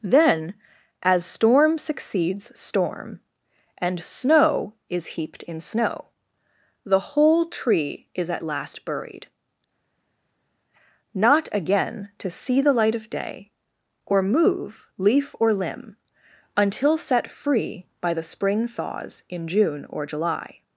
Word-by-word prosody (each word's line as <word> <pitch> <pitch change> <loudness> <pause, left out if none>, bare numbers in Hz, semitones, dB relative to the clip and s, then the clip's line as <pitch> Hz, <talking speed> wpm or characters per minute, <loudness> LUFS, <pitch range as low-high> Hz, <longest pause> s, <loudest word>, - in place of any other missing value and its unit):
Then, 195 - +4 0.5
as 180 -1 +4
storm 275 - +5
succeeds 200 - -2
storm - - -2 0.6
and 175 -1 -2
snow 275 - +3 0.2
is 175 -2 -3
heaped 160 -2 -8
in 165 -1 -9
snow, 230 +7 -2 0.8
the 195 -1 +3
whole 305 - +4
tree 220 - -1
is 180 -1 -3
at 175 - -3
last 155 -3 -5
buried, - - -7 1.9
not 240 +10 +4
again 200 +1 -1
to 190 - -4
see 255 +8 +1
the 285 0 +5
light 220 -2 +3
of 225 0 -7
day - - -7 0.5
or 195 -1 +2
move 260 - 0
leaf 255 +9 +2
or 225 -1 +4
limb 210 +3 -5 0.6
until 255 +10 +3
set 255 -6 +1
free 225 -9 -2
by 175 -1 0
the 165 -1 -3
spring 200 +7 -1
thaws 235 - -4
in 170 -2 -7
June 165 -5 +1
or 150 - -5
July. 160 +3 -4
205 Hz, 120 wpm, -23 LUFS, 175-260 Hz, 1.9 s, storm